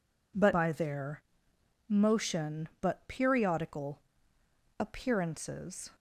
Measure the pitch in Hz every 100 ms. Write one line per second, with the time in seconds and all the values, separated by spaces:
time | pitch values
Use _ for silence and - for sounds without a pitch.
0 | _ _ _ 202 202 175 165 151 156 143
1 | 139 147 _ _ _ _ _ _ - 202
2 | 214 220 - 170 151 151 160 _ 185 -
3 | - - 262 262 196 160 160 151 139 147
4 | _ _ _ _ _ _ _ _ 214 -
5 | 262 220 170 147 - 139 151 - - _